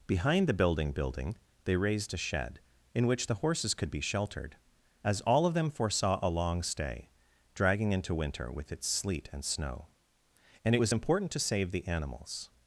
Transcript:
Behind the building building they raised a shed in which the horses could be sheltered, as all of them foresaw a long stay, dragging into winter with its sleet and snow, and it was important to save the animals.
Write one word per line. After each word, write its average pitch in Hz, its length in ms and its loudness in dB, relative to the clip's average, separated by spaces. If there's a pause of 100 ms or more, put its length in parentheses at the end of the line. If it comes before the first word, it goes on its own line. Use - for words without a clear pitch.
Behind 147 400 4
the 131 60 2
building 85 380 4
building 69 460 -2 (280)
they 92 120 4
raised 104 360 0
a 90 100 -4
shed 65 360 -4 (340)
in 120 140 4
which 123 200 0
the 117 80 0
horses 156 380 0
could - 180 -2
be 73 100 -4
sheltered, - 560 -4 (460)
as 104 180 0
all 143 240 4
of 175 80 2
them 160 160 2
foresaw 104 520 2
a 92 80 2
long 85 340 0
stay, - 460 -6 (440)
dragging 101 400 4
into 92 200 0
winter 73 380 -2
with 73 200 -8
its - 160 -8
sleet 90 440 -2
and 69 140 -8
snow, 73 420 -6 (800)
and 113 100 6
it 120 60 2
was 117 140 2
important 165 400 0
to 147 80 -6
save 98 320 0
the 90 160 -4
animals. 73 640 -6 (160)